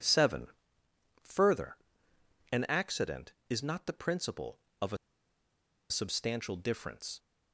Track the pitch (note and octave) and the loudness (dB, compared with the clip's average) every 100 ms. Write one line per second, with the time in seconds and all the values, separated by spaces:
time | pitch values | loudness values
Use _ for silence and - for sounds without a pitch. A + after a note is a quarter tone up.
0 | - - C#3+ C#2+ A#1+ _ _ _ _ _ | 4 6 6 2 -8 _ _ _ _ _
1 | _ _ - - G3+ F3 D2 - _ _ | _ _ -6 6 6 6 -2 -12 _ _
2 | _ _ _ _ - A#2+ B2+ D#3+ F#3+ - | _ _ _ _ -2 0 2 -2 -2 -2
3 | F2 C2+ - _ _ A#2 C#3+ E3+ - - | -2 -2 -10 _ _ -4 -2 -4 -6 -4
4 | - F3 - F2+ A#1+ - _ _ G2 G#2 | -2 -2 -2 -6 -8 -10 _ _ -4 -4
5 | _ _ _ _ _ _ _ _ _ - | _ _ _ _ _ _ _ _ _ -4
6 | - - A#2 A#2 - F#2 A#2 A#2 - A1 | -2 -2 -2 -4 -4 -2 -2 -2 -4 -10
7 | - - _ _ _ | -12 -12 _ _ _